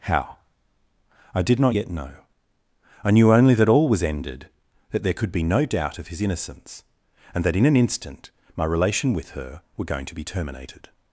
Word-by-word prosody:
How? - - -3 1.0
I 95 - 0
did 125 +8 +2
not 130 -4 +3
yet 105 -4 -2
know. 70 -6 -9 0.9
I 100 - +1
knew 110 +1 +7
only 125 +3 +7
that 110 -1 +4
all 150 +7 +5
was 105 -8 +1
ended, 75 -4 -6 0.4
that - - -3
there - - 0
could - - -5
be 80 - -2
no 80 - +1
doubt - - -4
of 80 - -12
his 85 +3 -10
innocence, 90 -4 -6 0.5
and 90 - -2
that 90 0 0
in 115 +8 +4
an 150 -2 +5
instant 120 -4 -1 0.3
my - - -2
relation 90 - 0
with - - -7
her 65 - -12
were - - -6
going 70 -1 -6
to - - -11
be 75 - -10
terminated. 70 -8 -10
90 Hz, 195 wpm, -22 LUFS, 80-115 Hz, 1.0 s, knew